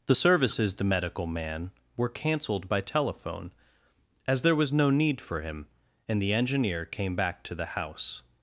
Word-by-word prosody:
The 130 - +7
services 130 - +5
the 100 - -2
medical 90 -3 0
man 80 +1 -5 0.3
were 120 0 +1
canceled 120 - -2
by 100 -2 +2
telephone, 95 - -3 0.7
as 130 -1 +2
there 165 +2 +5
was 150 -2 +2
no 145 -1 +4
need 145 -2 +3
for 80 -8 -5
him, 75 -1 -9 0.4
and 110 -2 0
the 100 +1 +1
engineer 120 -8 +1
came 95 0 -4
back - - -2
to - - -8
the - - -5
house. - - -5
105 Hz, 170 wpm, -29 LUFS, 90-135 Hz, 0.7 s, The